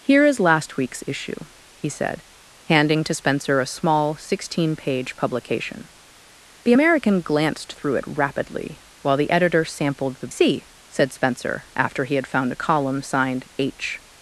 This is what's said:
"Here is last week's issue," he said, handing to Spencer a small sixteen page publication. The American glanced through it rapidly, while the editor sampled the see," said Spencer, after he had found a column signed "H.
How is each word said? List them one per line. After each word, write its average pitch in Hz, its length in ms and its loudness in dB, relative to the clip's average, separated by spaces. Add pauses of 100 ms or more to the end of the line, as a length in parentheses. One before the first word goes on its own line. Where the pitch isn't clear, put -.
"Here 285 220 6
is 285 140 4
last 165 380 4
week's - 280 -4
issue," - 300 -8 (400)
he - 120 -6
said, - 360 -4 (400)
handing 156 400 4
to 160 100 -4
Spencer 139 460 0
a 127 80 0
small 151 500 0
sixteen - 580 -4
page 131 400 -6
publication. - 720 -4 (760)
The 240 100 6
American 254 500 4
glanced 151 520 -2
through 135 240 -2
it - 100 -2
rapidly, - 760 -6 (220)
while 139 140 2
the 147 140 0
editor 170 340 2
sampled 135 560 -4
the 123 80 -10
see," 202 380 0 (220)
said - 240 0
Spencer, - 540 -2 (100)
after 131 300 -2
he 135 80 -4
had 131 120 -2
found 131 280 -2
a - 80 -10
column 139 400 0
signed 131 560 -2
"H. - 420 -6 (220)